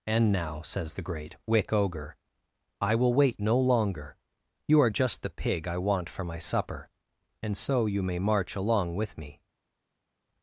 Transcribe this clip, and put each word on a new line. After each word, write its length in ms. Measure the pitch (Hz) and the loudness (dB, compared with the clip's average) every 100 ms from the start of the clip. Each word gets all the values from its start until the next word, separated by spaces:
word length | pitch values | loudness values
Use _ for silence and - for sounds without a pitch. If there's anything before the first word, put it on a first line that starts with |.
| - | 0
"And 240 | 113 110 | 2 4
now," 300 | 95 80 76 | 2 0 -4
says 320 | - 98 80 | -4 -4 -4
the 60 | - | -6
great, 340 | 85 80 76 - | -4 -6 -6 -12
wick 260 | - 110 - | 0 0 2
ogre, 440 | 107 101 80 73 - _ _ _ _ _ _ | 0 0 -2 -10 -14 _ _ _ _ _ _
"I 140 | 101 | -2
will 180 | 113 123 | 2 2
wait 260 | 123 139 - | 4 2 2
no 200 | 104 123 | 2 2
longer, 580 | 127 120 104 90 - - _ _ _ _ - | 4 2 2 -2 -10 -16 _ _ _ _ 2
you 120 | 151 | 4
are 80 | 123 | 4
just 340 | 104 131 - | 2 -2 -2
the 80 | - | -8
pig 380 | - 123 90 82 | -4 -2 -2 -2
I 100 | 90 | -2
want 300 | 95 95 85 | 0 0 -2
for 160 | - | -6
my 140 | 87 82 | -6 -2
supper, 520 | - 110 - - - _ _ _ _ _ | 0 0 -2 -10 -12 _ _ _ _ _
and 160 | 107 101 | -4 -2
so 280 | - 131 110 | 0 2 2
you 160 | 101 | 0
may 180 | 92 87 | 0 0
march 360 | 101 104 92 101 | 2 0 0 -4
along 400 | 101 110 87 87 | 0 2 0 -2
with 220 | 110 - | -4 -6
me." 240 | 76 - _ _ _ _ _ _ _ _ _ _ | -14 -16 _ _ _ _ _ _ _ _ _ _